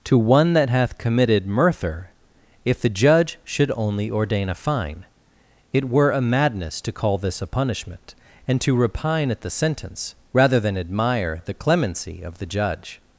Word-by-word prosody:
To 130 - +5
one 135 +9 +5
that 150 -5 +4
hath 125 -1 +1
committed 115 -4 +2
Murther, 95 - 0 0.5
if 125 +1 0
the 120 - +2
Judge 155 - +4
should 145 -2 0
only 105 -1 -3
ordain 105 -3 -1
a 95 - -3
Fine, 90 - -4 0.7
it 135 -1 +1
were 145 +3 +4
a 135 - 0
madness 120 - 0
to - - -5
call 100 -2 -1
this 95 -1 -4
a 95 - -6
punishment, 125 -4 -5 0.3
and 130 -1 +1
to 135 -3 +2
repine 140 +5 0
at 110 - -4
the - - -8
sentence, 155 -2 -4 0.2
rather 130 -1 +5
than 105 -3 -2
admire 95 -2 -2
the 100 - -6
clemency 150 - -1
of 85 -1 -12
the - - -8
Judge. 105 -1 -5
120 Hz, 170 wpm, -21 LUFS, 100-135 Hz, 0.7 s, To